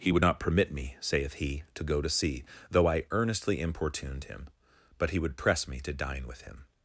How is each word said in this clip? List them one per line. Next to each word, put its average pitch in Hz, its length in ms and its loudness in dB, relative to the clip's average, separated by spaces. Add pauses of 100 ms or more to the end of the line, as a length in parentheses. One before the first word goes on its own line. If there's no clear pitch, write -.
He 92 100 2
would 85 140 6
not 87 160 4
permit 85 340 2
me, 67 280 -8
saith 69 340 -2
he, 71 300 -4 (100)
to - 100 -8
go 73 180 0
to 76 80 -2
sea, 71 340 -2 (260)
though 87 180 6
I 80 240 0
earnestly 104 500 0
importuned 76 640 -4
him, 52 220 -14 (500)
but 85 140 0
he 95 80 0
would 71 180 -2
press - 320 2
me 64 100 -6
to 73 140 -6
dine 67 340 -6
with - 140 -14
him. - 240 -18 (180)